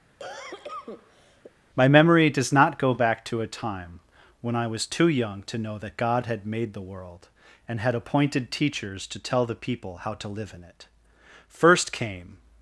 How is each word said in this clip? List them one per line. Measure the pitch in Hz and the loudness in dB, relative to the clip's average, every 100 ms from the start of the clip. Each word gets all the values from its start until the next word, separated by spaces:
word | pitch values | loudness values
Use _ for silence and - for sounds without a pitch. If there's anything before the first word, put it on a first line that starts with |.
| _ _ 719 880 1077 - 587 1077 1017 - _ _ _ _ - _ _ | _ _ -16 -14 -16 -16 -14 -14 -12 -18 _ _ _ _ -20 _ _
My | - 131 | 2 6
memory | 147 165 170 156 | 8 8 6 4
does | 135 127 | 2 2
not | 139 160 147 | 6 6 4
go | 135 | 0
back | 120 117 110 | 2 0 0
to | - 117 | -4 -6
a | 110 | -6
time | - 113 95 87 85 _ _ _ _ | -6 -8 -8 -12 -18 _ _ _ _
when | 117 | -4
I | 120 117 | -2 -2
was | 110 | -4
too | - - 170 | -6 2 2
young | 135 110 98 - | 2 -2 -6 -10
to | 117 | -8
know | 110 107 | -6 -8
that | 104 - | -12 -4
God | 117 120 117 | 0 0 -2
had | 110 | -6
made | 104 113 117 | -4 -6 -6
the | 101 | -8
world, | 92 95 92 87 _ _ - _ - | -14 -14 -16 -18 _ _ -20 _ -10
and | 117 | -2
had | 120 | 0
appointed | 120 - 143 143 143 120 | -2 0 2 2 0 -4
teachers | - 147 - 101 95 - | -2 -2 -2 -10 -12 -12
to | 101 | -12
tell | - 127 120 | -2 0 0
the | |
people | 107 - 120 98 87 | -4 -6 -6 -8 -10
how | 113 | -10
to | 107 107 | -8 -10
live | 101 101 | -10 -12
in | 87 | -14
it. | 85 _ - _ _ _ - - _ | -20 _ -20 _ _ _ -20 -20 _
First | - 165 175 - | 4 6 6 0
came | - 113 92 90 92 _ _ | -8 -8 -8 -16 -20 _ _